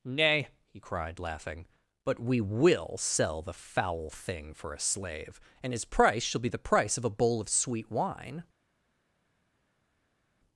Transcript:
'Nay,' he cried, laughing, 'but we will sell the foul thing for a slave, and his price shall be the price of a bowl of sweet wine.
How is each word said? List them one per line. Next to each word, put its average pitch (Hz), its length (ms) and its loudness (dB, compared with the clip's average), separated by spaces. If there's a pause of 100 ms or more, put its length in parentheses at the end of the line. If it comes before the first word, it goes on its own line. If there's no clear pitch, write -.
'Nay,' 151 440 2 (200)
he - 120 -20
cried, 82 400 -4
laughing, 80 480 -6 (380)
'but 135 140 0
we 120 220 2
will 107 560 4
sell 80 460 0
the 82 100 -8
foul 85 560 -4
thing 78 420 -10
for 78 220 -10
a 73 60 -12
slave, 85 600 -4 (220)
and 131 120 -4
his 113 120 -4
price 151 380 4
shall - 180 -2
be 120 80 0
the - 80 -2
price 151 400 2
of 117 80 -6
a 110 100 -2
bowl 117 240 4
of 104 80 -4
sweet - 440 0
wine. 151 520 -4 (2000)